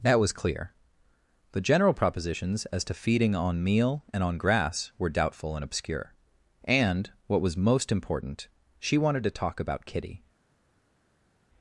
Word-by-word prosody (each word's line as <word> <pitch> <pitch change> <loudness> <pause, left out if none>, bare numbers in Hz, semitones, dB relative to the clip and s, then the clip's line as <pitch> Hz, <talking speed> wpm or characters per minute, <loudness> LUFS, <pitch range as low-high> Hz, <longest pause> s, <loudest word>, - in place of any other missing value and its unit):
That 125 -2 +7
was 105 -4 +3
clear. - - -4 0.8
The 95 - -2
general 180 - +6
propositions 90 +5 -2
as 90 - -3
to 95 - -5
feeding 115 +1 +2
on 90 0 -1
meal 120 +9 +2
and 100 -2 0
on 90 -1 -1
grass - - +1
were - - 0
doubtful 80 -1 -2
and 75 - -6
obscure. 70 - -5 0.5
And, 105 -7 +3 0.2
what 100 - +2
was 95 -4 0
most 120 +8 +3
important, 85 - -4 0.3
she 145 - +2
wanted 150 -4 +2
to 105 - +1
talk - - -5
about - - -5
Kitty. - - -8
100 Hz, 150 wpm, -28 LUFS, 90-120 Hz, 0.8 s, That